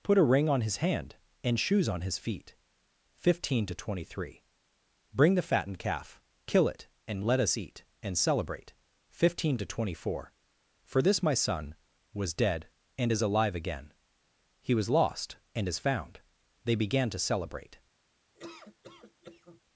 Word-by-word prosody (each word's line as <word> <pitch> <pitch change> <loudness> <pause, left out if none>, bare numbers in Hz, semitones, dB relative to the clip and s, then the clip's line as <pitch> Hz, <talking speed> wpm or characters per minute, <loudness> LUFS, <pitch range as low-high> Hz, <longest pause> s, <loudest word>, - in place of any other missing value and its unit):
Put 200 0 +4
a 190 - +9
ring 140 +2 +5
on 135 -3 +3
his 110 -3 -1
hand, - - -1 0.3
and 120 -2 +2
shoes 195 - +3
on 85 - -2
his 90 -2 -2
feet. - - -7 0.6
Fifteen 145 - +1
to 90 - -6
twenty 95 -6 -7
three - - -9 0.7
Bring 160 +8 +6
the 180 - +2
fattened 95 -1 -1
calf, - - -5 0.3
kill - - +5
it, - - -8 0.2
and 100 -3 -4
let 125 +4 +3
us 105 -10 +4
eat, - - -9 0.2
and 95 -3 -4
celebrate; - - +1 0.4
fifteen 165 -6 +1
to 100 - -4
twenty 105 -6 -5
four - - -5 0.5
for 130 - +2
this, 195 -2 +4
my 155 -6 +3
son, 75 -9 0 0.4
was 100 -4 -2
dead, - - 0 0.3
and 120 -3 +2
is 110 -1 +2
alive 105 -2 +2
again. 75 -3 -7 0.7
He 125 - +1
was 110 -4 +1
lost, - - +2 0.2
and 105 -5 -2
is 85 -1 -1
found.' 135 - -2 0.4
They 115 -1 +2
began 115 +4 +1
to 95 - -7
celebrate. 90 - -3
115 Hz, 155 wpm, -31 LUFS, 95-135 Hz, 0.7 s, a